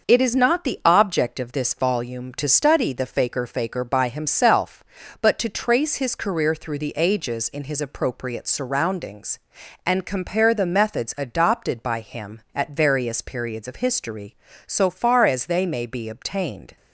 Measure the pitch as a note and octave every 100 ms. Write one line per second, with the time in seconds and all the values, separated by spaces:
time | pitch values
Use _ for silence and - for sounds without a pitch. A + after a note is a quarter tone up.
0 | - A#3 B3+ B3 B3+ F4 - - - F3+
1 | G3+ D#3+ A#2+ - A#2+ C3+ B2 - B2+ B2
2 | B2 B2+ B2+ - C#3+ - D4 D#4+ G3 B2
3 | C3 - B2 B2+ B2 C3 A#2 B2+ B2 C3
4 | B2+ C3 D3+ - A#3+ C3 F2+ - _ -
5 | - - A3 - A3 - - A#3+ D4 -
6 | B3+ - G#3 E3 D#3 D#3+ - D3 D3 -
7 | F3 G3+ B2 A#2 A2+ C#3+ C3+ D3+ D3 -
8 | C#3 - B2+ A#2+ - - B2+ C#3 E3+ F#3+
9 | G2 G#2 - - _ - - - - F#3
10 | - G3 F3+ G#3+ A3+ G#3+ F3+ F#3 G#3+ C#3
11 | A#2 - C3 E3 F3 A#3 - A#2 B2 A2+
12 | A2+ A#2+ G2+ G#2+ _ C3 C#3+ C#3+ D3+ C3+
13 | A#2+ A2+ - B2+ A#2 A2 A#2 - B3 -
14 | - A2 G2+ _ _ - - - F#3+ -
15 | A#3+ B3 F#3+ C3 - E3+ F#3 B2+ A#2+ B2
16 | A2 A2 - G3 E3+ F#2+ B1+ - _